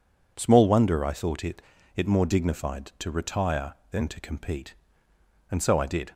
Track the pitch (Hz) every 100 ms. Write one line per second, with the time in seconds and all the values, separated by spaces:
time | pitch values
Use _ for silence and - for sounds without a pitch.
0 | _ _ _ - - 117 101 107 107 80
1 | 71 78 90 73 85 - _ _ _ -
2 | 90 98 87 92 85 80 73 69 69 _
3 | 92 80 - 101 92 76 71 - _ 98
4 | 78 - - 80 - 76 65 - _ _
5 | _ _ _ _ _ 90 - 85 69 85
6 | 65